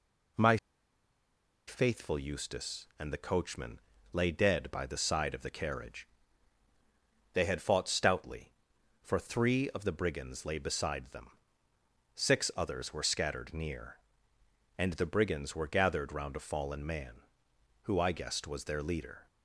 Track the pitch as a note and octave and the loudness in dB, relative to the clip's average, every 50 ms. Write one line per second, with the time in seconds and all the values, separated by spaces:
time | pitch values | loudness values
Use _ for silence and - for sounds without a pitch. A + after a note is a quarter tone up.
0 | _ _ _ _ _ _ _ - G#2+ A2+ A2+ G#2+ _ _ _ _ _ _ _ _ | _ _ _ _ _ _ _ 6 6 8 6 6 _ _ _ _ _ _ _ _
1 | _ _ _ _ _ _ _ _ _ _ _ _ _ - - - C3 B2 A2+ - | _ _ _ _ _ _ _ _ _ _ _ _ _ -18 0 2 2 2 2 0
2 | - - D#2+ D2 C2+ C#2+ D2 C#2 - - - B1 - - - - - _ _ - | -2 -2 -2 -2 -2 -4 -6 -6 -6 -6 -8 -8 -6 -8 -8 -10 -12 _ _ -8
3 | D#2 D2+ C#2+ - - - F#2+ F2+ E2+ - - - C2+ A#1+ A#1 - _ _ _ - | -4 -4 -4 -6 -2 2 2 2 2 0 -6 -8 -8 -8 -10 -16 _ _ _ -20
4 | - - - F2 F2+ F2 D#2 - G#2 G2+ F2+ D2 - - - - C#2 C#2 - - | -20 -6 0 2 2 2 4 6 6 6 6 4 0 -4 -6 -6 -6 -6 -4 -2
5 | - - E2+ D#2+ D2+ C#2+ B1 B1+ - B1+ - - E2 D2+ C#2 B1 A1+ A#1 - - | 0 2 2 2 0 0 -4 -4 -8 -8 -6 -4 -4 -4 -4 -4 -8 -12 -14 -16
6 | - _ _ _ _ _ _ _ _ _ _ _ _ _ _ _ _ _ _ _ | -18 _ _ _ _ _ _ _ _ _ _ _ _ _ _ _ _ _ _ _
7 | _ _ _ _ _ _ _ F#2 F2 F#2+ F#2 E2 - - G2+ F#2 F#2 - - - | _ _ _ _ _ _ _ 2 2 2 2 0 4 4 4 4 4 2 -2 4
8 | - G2 F#2 - - - B1 - - - _ _ _ _ _ _ _ _ _ _ | 6 6 4 4 0 -10 -12 -12 -14 -18 _ _ _ _ _ _ _ _ _ _
9 | _ - G2 F#2 - - - A#2+ A#2 A#2+ B2+ C3 C3+ - - G#2 G2+ G2+ D#2+ - | _ 0 0 0 0 0 0 2 4 4 4 4 2 -2 -4 -2 -2 -2 0 2
10 | F2+ F2 C#2+ C#2+ C2 B1+ B1+ - - D#2 D#2+ D2+ C#2+ D#2+ - - - D#2 C#2+ C2+ | 0 0 0 0 -8 -8 -10 -8 -4 -4 -4 -2 -2 -2 -2 0 0 0 -2 -2
11 | C2 B1 - - - - - _ _ _ _ _ _ _ _ _ _ _ _ _ | -6 -10 -14 -14 -14 -14 -20 _ _ _ _ _ _ _ _ _ _ _ _ _
12 | _ _ _ - - - C#3 - - - - - E2+ D2 C#2 B1+ B1 - - D2+ | _ _ _ -4 4 4 4 4 4 -4 -2 -2 -4 -2 -4 -6 -6 -6 -6 -2
13 | C#2+ - - - E2+ D2 C2 B1 B1+ - - D#2+ D#2+ D#2 C#2 A#1+ A1+ B1 - _ | -2 0 0 2 0 -2 -2 -4 -8 -8 -6 -4 -4 -4 -4 -6 -10 -14 -18 _
14 | _ _ _ _ _ _ _ _ _ _ _ _ _ _ _ - F2+ F#2+ E2 - | _ _ _ _ _ _ _ _ _ _ _ _ _ _ _ 0 0 0 2 0
15 | F2+ D#2+ - G#2 A2 F#2+ E2+ D2 C#2+ C#2 - E2 D#2 D2 - F#2+ F#2+ F#2 E2 D#2 | -2 0 4 2 4 4 2 -4 -4 -6 -4 -4 -4 0 4 4 4 4 4 0
16 | C#2+ C#2 C#2+ D2 C#2+ C#2+ C2+ D2 - - D#2+ D2+ C#2+ C#2 D2 D2 D2 D#2 E2 D2+ | -4 -4 -4 -6 -6 -4 -6 -8 -6 -4 -4 -4 -2 -4 -4 -4 -4 -4 -4 -4
17 | C2+ A#1+ A#1 - - _ _ _ _ _ _ _ _ _ _ _ _ - G#2 F2 | -6 -10 -16 -20 -20 _ _ _ _ _ _ _ _ _ _ _ _ 0 2 2
18 | E2+ F#2 E2+ - C2+ B1 - - - - C#2+ C#2+ - - D2+ D2 D2 D#2 F2 D#2+ | 2 2 0 -2 -6 -6 -6 -6 -6 -6 -8 -6 -4 -4 -2 -2 0 0 -2 -2
19 | C#2 - - - - _ _ _ | -4 -8 -16 -18 -20 _ _ _